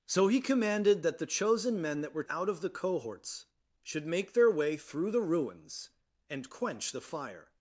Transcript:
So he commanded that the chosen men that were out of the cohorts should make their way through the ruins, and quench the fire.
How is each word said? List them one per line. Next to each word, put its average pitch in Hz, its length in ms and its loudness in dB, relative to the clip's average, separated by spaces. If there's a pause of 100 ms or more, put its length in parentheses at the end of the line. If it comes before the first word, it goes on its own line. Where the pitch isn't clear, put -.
So 190 220 4
he 254 140 4
commanded 208 640 4
that 165 160 0
the 160 60 -2
chosen 214 560 0
men 147 200 -2
that 151 120 -8
were 156 160 -2
out 170 200 -2
of 180 120 -4
the 185 80 -2
cohorts 120 760 -4 (360)
should 151 240 -6
make 185 260 -2
their 233 180 8
way 151 260 0
through 165 340 -4
the 240 100 2
ruins, 151 680 -4 (400)
and 135 220 -8
quench 156 420 -6
the 127 100 -8
fire. 107 460 -10 (120)